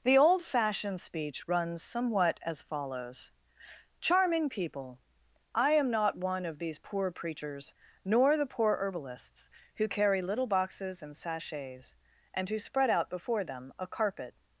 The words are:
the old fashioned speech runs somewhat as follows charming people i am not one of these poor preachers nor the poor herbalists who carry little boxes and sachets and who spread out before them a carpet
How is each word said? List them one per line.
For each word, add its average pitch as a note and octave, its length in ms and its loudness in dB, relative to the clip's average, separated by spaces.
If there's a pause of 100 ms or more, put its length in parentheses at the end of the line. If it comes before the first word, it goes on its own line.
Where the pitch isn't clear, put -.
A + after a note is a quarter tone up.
the C4+ 140 6
old F4 240 8
fashioned G#3 580 0
speech - 480 -4
runs E3+ 360 0
somewhat A3 580 2
as D#3+ 220 -4
follows C3 680 -6 (720)
charming E4+ 500 2
people C#3 500 -6 (540)
i C4+ 200 2
am C#4 180 4
not G#3+ 260 2
one F#3 300 -2
of D#3 100 -6
these D#3+ 220 -6
poor G3 320 -2
preachers D3+ 640 -8 (280)
nor B3+ 320 4
the D4 120 0
poor G#3+ 300 2
herbalists D3+ 720 -6 (280)
who G#3+ 120 0
carry G3+ 360 2
little A3 240 0
boxes F#3+ 560 -2
and D3 120 -12
sachets C#3+ 800 -8 (380)
and F#3+ 160 -4
who G#3+ 80 -2
spread C4 320 2
out F3+ 220 2
before G#3 320 -2
them C3 340 -8
a A2+ 80 -4
carpet C#3+ 480 -4 (260)